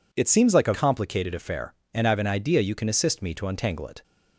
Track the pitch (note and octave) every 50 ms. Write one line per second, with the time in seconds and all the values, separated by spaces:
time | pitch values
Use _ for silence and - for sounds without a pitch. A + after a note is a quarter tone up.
0 | _ _ _ - A#2+ - - G#3+ B3 A#3+ F#3 D#3+ A#2 - G#2 - - C#3+ C3 -
1 | G#2+ - - G2 F2+ F2+ F2 E2 - - F2+ C#2 A#1 - _ _ _ _ - A2+
2 | A2+ A2+ A2 G2+ G2+ G2+ G2+ G2+ G#2 C#3+ F3 C#3+ G2+ F#2+ G#2 - A2+ G#2+ G#2+ -
3 | - D#3+ - - G2 F2 E2 - G2+ F#2+ F#2+ F#2 - G#2+ E2+ D2 D2 - - -
4 | _ _ _ _ _ _ _